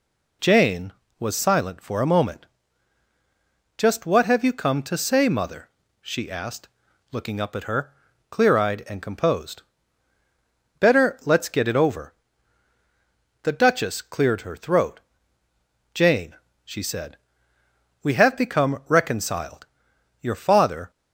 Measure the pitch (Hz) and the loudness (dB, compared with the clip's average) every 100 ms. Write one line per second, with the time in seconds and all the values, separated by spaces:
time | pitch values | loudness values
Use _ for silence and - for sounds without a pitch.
0 | _ _ _ _ - 220 139 87 95 _ | _ _ _ _ 2 4 4 -2 -10 _
1 | _ _ 113 - - 190 92 90 - 101 | _ _ -6 -2 0 0 -2 -10 -8 -4
2 | 139 175 117 76 _ _ _ _ _ _ | 2 2 0 -6 _ _ _ _ _ _
3 | _ _ _ _ _ _ _ - 220 226 | _ _ _ _ _ _ _ 0 0 0
4 | 165 208 220 247 254 247 139 139 139 170 | 2 2 4 2 0 0 -2 -2 -4 -6
5 | - 269 269 123 87 - - _ _ _ | 0 0 2 0 -4 -8 -20 _ _ _
6 | - - 104 87 101 - _ _ _ _ | -10 -8 -8 -8 -10 -12 _ _ _ _
7 | _ 120 - 104 104 104 101 117 143 _ | _ -10 -8 -6 -6 -6 -6 -6 -6 _
8 | _ _ _ - 220 120 104 104 - 101 | _ _ _ 0 4 4 2 -4 -8 -12
9 | 107 98 165 101 - - _ _ _ _ | -10 -2 -2 -2 -6 -18 _ _ _ _
10 | _ _ _ _ _ _ _ _ 214 262 | _ _ _ _ _ _ _ _ 4 4
11 | 254 - 147 165 - 143 113 120 151 82 | 2 -2 0 0 2 -2 0 2 0 -2
12 | 73 _ _ _ _ _ _ _ _ _ | -16 _ _ _ _ _ _ _ _ _
13 | _ _ _ _ - - 247 - 95 - | _ _ _ _ -6 2 2 2 -6 -6
14 | - - 135 110 - 85 - 175 90 - | -12 0 2 0 -6 -14 0 0 0 -6
15 | _ _ _ _ _ _ _ _ _ - | _ _ _ _ _ _ _ _ _ 2
16 | 170 123 82 - _ _ - - 98 95 | 2 2 -4 -20 _ _ -14 -10 -8 -8
17 | 78 - _ _ _ _ _ _ _ _ | -10 -16 _ _ _ _ _ _ _ _
18 | 147 123 240 254 247 - 139 139 _ 160 | -4 2 2 2 -2 0 0 -2 _ 0
19 | 160 113 - 87 76 - - _ _ _ | 0 -6 -4 -6 -8 -14 -20 _ _ _
20 | _ _ 120 107 - 202 139 80 87 _ | _ _ -8 -4 4 4 4 -2 -12 _
21 | _ | _